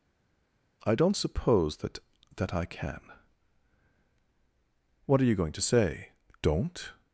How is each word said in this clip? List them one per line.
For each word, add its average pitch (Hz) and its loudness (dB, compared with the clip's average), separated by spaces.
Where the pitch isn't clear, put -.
I 107 2
don't 165 2
suppose 95 0
that - -8
that 92 -6
I 85 -2
can!" - -10
"What 135 4
are 131 4
you 113 4
going 80 -2
to - -8
say? - 0
Don't! - -4